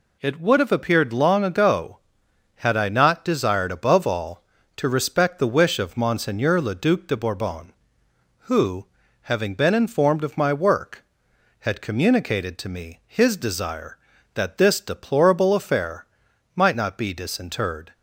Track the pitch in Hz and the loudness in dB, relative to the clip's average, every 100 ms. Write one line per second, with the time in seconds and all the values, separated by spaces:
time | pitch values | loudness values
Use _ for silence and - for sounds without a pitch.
0 | _ _ 139 151 175 277 269 160 - 170 | _ _ -6 -4 2 2 2 -2 2 2
1 | 131 117 156 202 196 170 208 95 78 - | 2 2 2 2 0 2 2 2 -4 -18
2 | _ _ _ _ _ _ 120 107 104 110 | _ _ _ _ _ _ 0 2 0 4
3 | 147 170 - 165 117 101 92 87 120 180 | 4 2 -4 -2 0 0 -2 -4 2 2
4 | 139 87 82 87 _ _ _ - 135 127 | 2 -4 -6 -14 _ _ _ -6 -2 -2
5 | - - 175 - 127 135 170 - 92 - | -2 0 0 0 0 2 2 0 -6 -2
6 | 117 110 - 101 143 180 123 92 156 170 | -2 -2 -4 -2 0 0 -2 -2 0 0
7 | - 127 117 98 107 82 85 _ _ _ | -2 -4 -4 -2 -6 -6 -16 _ _ _
8 | _ _ _ _ - 247 107 92 - _ | _ _ _ _ -2 0 0 -4 -12 _
9 | _ _ - 117 104 95 151 220 233 - | _ _ -6 -4 -4 0 2 2 0 2
10 | 143 156 147 - 143 143 196 160 - - | 2 2 -2 -2 0 2 2 0 -4 -20
11 | _ _ _ _ _ _ 113 104 - 110 | _ _ _ _ _ _ -6 -6 -6 0
12 | 190 247 - 104 90 87 95 90 82 - | 2 2 0 -4 -4 -8 -10 -10 -12 -18
13 | _ - 247 190 117 90 87 80 80 - | _ 0 0 2 -4 -4 -6 -6 -12 -20
14 | _ _ _ - 92 - 196 - - 90 | _ _ _ -6 -6 2 2 2 -8 -12
15 | - 139 175 175 190 202 - 123 85 80 | -2 4 4 4 2 0 0 -2 -2 -10
16 | _ _ _ _ _ - 190 117 101 - | _ _ _ _ _ 0 0 2 -4 -4
17 | 104 87 90 - 90 - 98 80 82 _ | -6 -6 -10 -10 -10 -6 -6 -6 -14 _